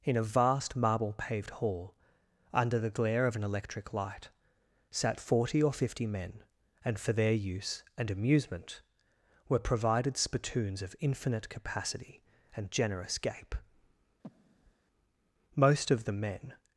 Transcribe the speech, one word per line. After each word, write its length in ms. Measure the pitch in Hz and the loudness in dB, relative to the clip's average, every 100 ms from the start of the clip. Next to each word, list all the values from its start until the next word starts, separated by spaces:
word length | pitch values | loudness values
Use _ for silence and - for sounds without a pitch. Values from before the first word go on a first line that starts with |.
In 140 | - 120 | 2 2
a 60 | |
vast 520 | 113 123 123 135 - | 2 4 4 4 -2
marble 380 | 127 113 113 107 | 2 2 2 0
paved 380 | 104 - 110 - | -4 -4 -4 -6
hall, 420 | - 113 90 90 _ _ _ _ _ _ | -2 -2 -2 -8 _ _ _ _ _ _
under 280 | 120 120 117 | 0 2 2
the 100 | 110 | 0
glare 380 | 104 113 113 127 | 0 0 2 2
of 80 | |
an 80 | 110 | 0
electric 500 | 104 101 - 107 - | -2 -2 -4 -10 -6
light, 360 | 107 98 - - _ _ _ _ _ _ | -4 -4 -8 -18 _ _ _ _ _ _
sat 300 | - 117 - | -2 0 -2
forty 420 | - 120 120 151 | 2 2 4 4
or 100 | 151 | 2
fifty 360 | - 123 - 113 | 2 -4 -2 -4
men, 360 | 101 90 - - _ _ _ | -4 -6 -12 -20 _ _ _
and 160 | 127 104 | -4 -2
for 140 | - | 0
their 200 | 110 110 | 2 4
use 500 | 113 98 92 - - - - | 2 0 -4 -6 -8 -12 -6
and 120 | 113 | -4
amusement 680 | 98 117 151 - 87 - - _ _ _ _ _ _ _ | 0 4 4 4 -10 -10 -18 _ _ _ _ _ _ _
were 80 | 123 | 0
provided 580 | - 120 113 113 131 131 | 2 2 4 2 2 -2
spittoons 640 | - 117 - 123 104 98 | -2 -2 -2 -2 -2 -4
of 160 | 95 - | -8 -2
infinite 500 | 147 135 135 113 - | -2 0 0 -2 -4
capacity 720 | - - 104 - - - - _ _ _ - | -12 -6 -6 -4 -8 -12 -20 _ _ _ -10
and 140 | 98 | -4
generous 480 | - 113 95 87 - | 0 0 0 -4 -4
gape. 360 | 107 - - - - _ _ _ _ _ - _ _ _ _ _ _ _ _ _ _ _ _ - | -4 -6 -8 -8 -8 _ _ _ _ _ -20 _ _ _ _ _ _ _ _ _ _ _ _ 4
Most 340 | 139 147 - | 6 6 2
of 140 | 127 | 0
the 100 | 113 | 2
men 400 | 101 104 98 127 - _ | -4 -4 -6 -12 -18 _